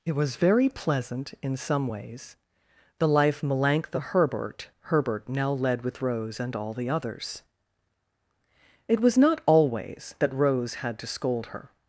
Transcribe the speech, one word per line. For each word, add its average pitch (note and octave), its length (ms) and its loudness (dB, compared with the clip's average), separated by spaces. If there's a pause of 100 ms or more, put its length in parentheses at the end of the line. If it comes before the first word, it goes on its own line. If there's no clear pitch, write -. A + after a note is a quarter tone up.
It D#3+ 120 -4
was C#3 200 0
very G#3+ 320 4
pleasant C3+ 760 -2
in C3+ 120 -2
some C#3 320 0
ways, A2+ 520 -10 (640)
the D#3+ 80 4
life D3 340 4
Melanctha C#3 600 0
Herbert B2 680 -2 (140)
Herbert B2 440 -2
now C#3 240 -2
led B2+ 300 0
with B2 200 -6
Rose A2+ 380 -4
and B2 160 -6
all G#2+ 160 -6
the A#2+ 160 -4
others. C#3 540 -6 (1500)
It A3 140 2
was B3 160 6
not D4+ 280 6
always D3+ 760 2
that C3+ 140 0
Rose C3 420 0
had A#2+ 240 -6
to B2 60 -10
scold A#2+ 420 -4
her. - 220 -16 (180)